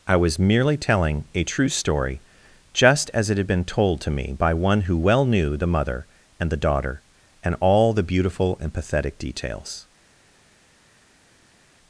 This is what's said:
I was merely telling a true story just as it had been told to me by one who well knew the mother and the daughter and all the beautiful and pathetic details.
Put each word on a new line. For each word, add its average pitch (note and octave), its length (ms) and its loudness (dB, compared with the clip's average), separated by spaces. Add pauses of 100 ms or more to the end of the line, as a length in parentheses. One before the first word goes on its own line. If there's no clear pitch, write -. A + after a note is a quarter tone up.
I F#2+ 80 2
was F2 240 2
merely A#2+ 380 4
telling D#2+ 480 0 (100)
a F2+ 80 0
true C3+ 260 -2
story C2 520 -2 (520)
just C#3 400 4
as A2 160 0
it G#2 80 0
had G2 100 -2
been F2+ 180 0
told F#2 360 0
to E2 100 -4
me C2+ 260 -4
by E2 160 2
one G2 280 2
who F2+ 160 0
well G#2+ 280 2
knew E2 320 0
the E2+ 100 -2
mother C#2 400 -2 (320)
and E2+ 100 -2
the D#2 80 -2
daughter C2+ 460 -2 (400)
and F2 160 -2
all G#2+ 340 4
the G#2+ 100 0
beautiful F#2 580 -2
and D#2 120 -8
pathetic D2 440 -4
details. - 680 -12 (2000)